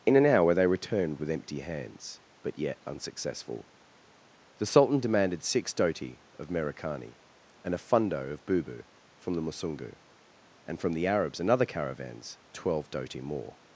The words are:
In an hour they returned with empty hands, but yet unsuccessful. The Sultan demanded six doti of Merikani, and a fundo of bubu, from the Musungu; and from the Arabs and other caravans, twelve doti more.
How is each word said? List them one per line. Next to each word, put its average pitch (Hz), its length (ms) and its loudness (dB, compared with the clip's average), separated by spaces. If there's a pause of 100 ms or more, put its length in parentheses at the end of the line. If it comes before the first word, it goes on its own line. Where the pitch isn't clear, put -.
In 127 100 6
an 139 100 8
hour 95 280 6
they 92 140 6
returned 90 520 0
with 76 100 -4
empty 76 300 -6
hands, 69 600 -10 (200)
but 78 160 -6
yet 71 300 -4
unsuccessful. 67 800 -8 (880)
The 107 80 -2
Sultan 139 340 6
demanded 98 440 2
six - 300 -2
doti 78 480 0 (160)
of 76 100 -12
Merikani, 73 720 -6 (460)
and 90 100 -2
a 87 40 -2
fundo 82 540 0
of 76 140 -10
bubu, 76 380 -2 (340)
from 90 180 -4
the 82 60 -2
Musungu; 78 540 -8 (720)
and 85 140 -8
from 87 140 0
the 82 140 0
Arabs 95 320 0
and 90 100 0
other 123 160 4
caravans, 67 760 -8 (120)
twelve 78 380 -2
doti 65 320 -8
more. 67 400 -8 (140)